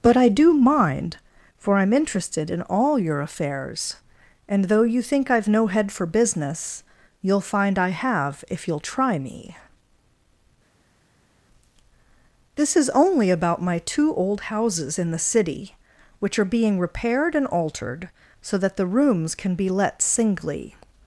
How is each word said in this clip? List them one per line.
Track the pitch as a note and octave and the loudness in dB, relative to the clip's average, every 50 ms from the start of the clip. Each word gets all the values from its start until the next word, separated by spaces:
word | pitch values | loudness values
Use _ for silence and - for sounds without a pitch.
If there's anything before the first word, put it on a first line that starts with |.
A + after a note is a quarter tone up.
"But | - A#3+ B3 | 6 6 6
I | B3+ B3+ A#3+ | 8 6 6
do | G3 A#3 D#4 E4+ D#4+ | 6 6 6 6 8
mind, | C#4+ A#3+ B3+ D4+ D4 G3+ D3+ C3 C3+ - E3+ - - _ _ _ - _ _ _ _ | 6 6 6 6 4 2 2 0 -2 -6 -8 -10 -12 _ _ _ -20 _ _ _ _
for | - G3+ G3+ | 0 2 2
I'm | G3 F#3+ G3 A3+ | 4 4 4 2
interested | C#4+ D#4+ - - F#3+ - - - D#3+ D#3 E3 | 2 0 0 -4 -6 -6 -4 -6 -6 -4 -4
in | F3+ E3+ - | -4 -6 -4
all | - - G3+ B3 D4 D4+ | -2 0 2 2 2 2
your | B3+ F3+ D#3+ D3+ C#3+ | 0 0 0 -2 -2
affairs, | C#3+ D3+ - - D#3+ C#3+ C#3 C3+ C3+ - - - - - - - _ _ _ _ - _ _ _ _ - | -4 -6 -6 -6 -6 -4 -4 -6 -8 -10 -10 -10 -10 -10 -10 -14 _ _ _ _ -20 _ _ _ _ -2
and | G3+ G3+ F#3+ | 0 0 2
though | F3+ G#3+ G#3+ | 2 4 4
you | A#3 A#3 A3+ B3 A#3 | 4 2 2 -2 -2
think | - C#4+ C#4 C4 - | 0 0 -2 2 2
I've | B3 A3+ G3+ | 0 2 2
no | G#3 G#3+ A3 A3+ | 2 2 2 2
head | G3+ F#3 A3 G#3 G3+ | 2 0 0 -2 -2
for | - - F#3 | -4 -6 -6
business, | E3 D#3+ A3 A#3+ A3 - F3 D3 C#3 D#3+ - - - - - _ _ _ _ _ _ _ _ | -2 2 0 2 2 0 -4 -4 -6 -6 -8 -10 -12 -14 -16 _ _ _ _ _ _ _ _
you'll | - F#3+ G3 G3+ | -2 0 0 0
find | F#3+ - - G3+ G3 G3+ F#3+ | 0 -2 -2 0 0 0 0
I | F#3+ F3+ F3+ | 0 -2 -2
have | F3+ D#3 - C4 A#3 E3 C#3 C#3+ C#3 - - _ | -2 -4 -2 -2 0 0 -2 -4 -6 -10 -12 _
if | F#3 D#3+ - | -10 -8 -6
you'll | - D#3+ D3+ | -6 -6 -6
try | - - - - C4 C4 G3+ D3 | -6 -8 -2 -2 0 0 0 -2
me." | C3+ - - - - - - - - _ _ _ _ _ _ _ _ _ _ _ _ _ _ _ _ _ _ _ _ _ _ _ _ _ _ _ _ _ _ _ _ _ _ _ _ _ _ _ _ _ _ _ _ _ _ _ _ _ _ _ _ _ _ _ _ _ _ | -6 -8 -14 -16 -18 -20 -20 -20 -20 _ _ _ _ _ _ _ _ _ _ _ _ _ _ _ _ _ _ _ _ _ _ _ _ _ _ _ _ _ _ _ _ _ _ _ _ _ _ _ _ _ _ _ _ _ _ _ _ _ _ _ _ _ _ _ _ _ _
"This | - D4 C#4+ - | -2 -2 2 2
is | E4+ C#4+ B3 | 2 2 4
only | - C4 D#4 G4 F#4+ C#4 G#3 F#3 | 4 4 4 4 4 2 4 2
about | F3+ E3 F3+ E3+ E3+ - | 2 2 2 -2 0 -2
my | F3 F3+ F3 E3+ | -2 -2 -2 -4
two | - - - - D4 D#4 - | -4 -4 -2 0 0 2 2
old | - F3+ F#3+ G#3 G#3 - | 0 -2 -2 -2 -6 -6
houses | - A3 G#3+ A3+ A#3 F3+ E3 D3 B2+ D#3 | -8 -4 -2 -2 -2 -2 -4 -6 -6 -4
in | - F3 E3 | -4 -4 -4
the | E3 | -4
city, | E3 - - - A3+ G3 E3 - - G3 - - _ _ _ _ _ - _ _ _ | -4 -4 0 2 2 2 0 -4 -8 -12 -16 -20 _ _ _ _ _ -20 _ _ _
which | G#3 G3 - - | -6 -2 0 0
are | G3+ | 0
being | F#3 A#3+ A#3 A3+ G#3+ G3+ F3+ | 0 0 0 2 2 2 0
repaired | F3 E3+ _ - - A#3 A#3+ C4 D#4 E4+ D#4 | -2 -4 _ -4 -2 -2 0 0 0 0 0
and | D4+ C#4 | -2 -2
altered | - - F3 E3 D#3 - - - - B2 D#3+ F#3 - _ _ _ _ _ _ | 0 -2 -2 -2 -4 -6 -8 -10 -10 -10 -10 -12 -16 _ _ _ _ _ _
so | - - - | -8 -4 -2
that | F#3+ F#3+ F#3+ - | 0 0 -2 0
the | - F#3+ | -2 -2
rooms | F3+ F#3+ B3+ D4 C#4+ A3 E3+ D#3+ D#3+ - | 0 2 2 2 4 2 0 -2 -4 -6
can | - - G3 F3+ | -6 -4 -4 -2
be | E3+ G3 | -2 -2
let | F#3+ F#3 G3 G3+ - - - | -2 0 0 0 -2 -2 -4
singly." | - - - - A3+ A3 F#3+ E3 - D#3+ C#3+ - - - - _ - _ _ _ _ | -4 -2 0 0 2 0 0 -2 -4 -8 -8 -8 -10 -14 -18 _ -20 _ _ _ _